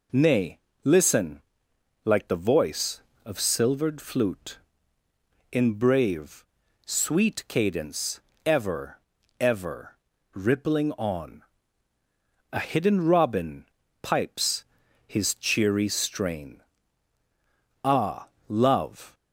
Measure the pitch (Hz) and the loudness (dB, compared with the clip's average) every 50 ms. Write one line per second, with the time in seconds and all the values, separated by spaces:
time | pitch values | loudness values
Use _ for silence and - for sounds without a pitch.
0 | _ _ - 127 151 165 135 107 90 76 - _ _ _ _ _ _ 135 160 185 | _ _ 2 4 4 4 4 2 0 -4 -10 _ _ _ _ _ _ 4 4 6
1 | 180 - - 117 95 76 71 71 _ _ _ _ _ _ _ _ _ _ _ _ | 4 4 2 0 0 -2 -10 -16 _ _ _ _ _ _ _ _ _ _ _ _
2 | _ 110 107 104 - - 92 85 87 107 131 160 110 80 73 - - - - - | _ 2 2 2 2 -2 -6 -2 0 2 2 2 2 0 -2 -6 -8 -8 -8 -12
3 | _ _ _ _ _ 113 98 - - - - - 117 123 139 135 156 156 151 143 | _ _ _ _ _ -14 -8 -4 -4 -4 0 0 0 0 0 -2 -4 -6 -6 -8
4 | - - - 131 110 92 - _ _ - - - _ _ _ _ _ _ _ _ | -16 -6 -2 0 0 0 -2 _ _ -18 -18 -20 _ _ _ _ _ _ _ _
5 | _ _ _ _ _ _ _ _ _ _ - 123 123 117 107 104 120 123 131 135 | _ _ _ _ _ _ _ _ _ _ -2 0 0 0 0 2 2 4 4 4
6 | 127 101 87 78 76 69 - - _ _ _ _ _ _ _ _ _ - - - | 2 0 -2 -4 -8 -14 -20 -20 _ _ _ _ _ _ _ _ _ -6 -4 -4
7 | - - 147 180 220 214 - - - _ - 135 110 98 85 85 78 76 69 - | -2 0 0 2 0 0 -2 -6 -14 _ -2 0 0 0 -2 -4 -8 -8 -8 -8
8 | - - - - _ _ _ _ _ 156 160 139 107 98 85 71 69 - - _ | -8 -8 -8 -12 _ _ _ _ _ 0 0 2 0 -2 -6 -6 -8 -12 -16 _
9 | _ _ _ _ _ _ _ _ 123 123 117 98 92 82 69 60 - - _ _ | _ _ _ _ _ _ _ _ 0 0 2 0 -4 -8 -8 -10 -14 -20 _ _
10 | _ _ _ _ _ _ _ 98 95 110 139 135 _ 170 156 151 151 151 - - | _ _ _ _ _ _ _ -2 2 2 2 2 _ 0 0 2 0 -2 -2 -2
11 | 110 104 95 85 78 65 - - _ _ _ _ _ _ _ _ _ _ _ _ | -4 -4 -2 -4 -8 -12 -18 -20 _ _ _ _ _ _ _ _ _ _ _ _
12 | _ _ _ _ _ _ _ _ _ _ - - - - - 160 160 208 208 190 | _ _ _ _ _ _ _ _ _ _ -6 -6 -6 -2 -4 0 0 2 2 2
13 | 165 160 175 175 160 131 110 95 85 78 71 71 - _ _ _ _ _ _ _ | 2 4 4 4 4 2 0 -4 -4 -6 -10 -14 -18 _ _ _ _ _ _ _
14 | - - 170 143 95 - _ - - - - - _ _ _ _ _ _ _ _ | -4 -2 0 0 0 -4 _ -4 -4 -4 -4 -6 _ _ _ _ _ _ _ _
15 | _ _ - 110 95 - - _ - - - 120 107 104 101 101 104 101 - - | _ _ -4 -2 -2 -2 -4 _ -4 -2 0 2 2 2 2 2 0 -2 -2 -4
16 | - - - - 101 87 82 76 71 65 60 - _ _ _ _ _ _ _ _ | -6 -6 -4 -4 -4 -4 -4 -6 -12 -16 -18 -20 _ _ _ _ _ _ _ _
17 | _ _ _ _ _ _ _ _ _ _ _ _ _ _ _ _ - 135 139 131 | _ _ _ _ _ _ _ _ _ _ _ _ _ _ _ _ 0 2 2 2
18 | 107 90 69 - - _ _ _ _ - 104 107 120 135 131 101 78 62 55 - | 2 -2 -6 -10 -14 _ _ _ _ -4 0 2 4 4 4 2 0 -6 -10 -20
19 | - - _ _ _ _ | -20 -20 _ _ _ _